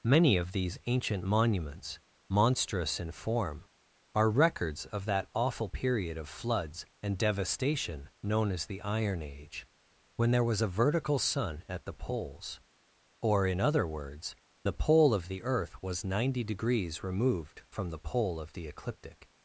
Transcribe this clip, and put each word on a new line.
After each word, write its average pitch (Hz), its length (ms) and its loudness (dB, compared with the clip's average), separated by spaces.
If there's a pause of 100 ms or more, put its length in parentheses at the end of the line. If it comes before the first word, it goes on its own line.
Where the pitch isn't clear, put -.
Many 135 320 6
of 87 160 0
these 90 360 -2
ancient 117 360 0
monuments, 95 760 0 (280)
monstrous 101 720 2
in 82 120 -6
form, 87 540 -4 (500)
are 110 160 4
records 107 560 0
of 98 180 -6
that 98 300 0
awful 117 340 -2
period 101 480 -2
of 78 140 -8
floods 92 560 -4 (160)
and 101 160 -2
devastation 101 880 -2 (160)
known 107 260 2
as 90 160 -2
the 98 140 -8
Iron 104 420 -2
Age, 71 460 -12 (480)
when 117 160 4
there 123 120 4
was 113 180 0
a 107 60 2
vertical 143 500 2
Sun 90 500 -2
at 90 160 -6
the 98 80 -8
poles; 82 720 -8 (580)
or, 104 260 4
in 92 140 2
other 127 260 2
words, 76 500 -8 (280)
the 98 80 2
pole 156 420 6
of 85 140 -2
the 95 160 -6
Earth 117 380 -2
was 92 240 -4
ninety 120 400 0
degrees 104 580 0
removed 95 640 0
from 92 220 -4
the 82 100 -6
pole 95 400 -2
of 78 140 -10
the 82 140 -8
ecliptic. - 600 -12 (160)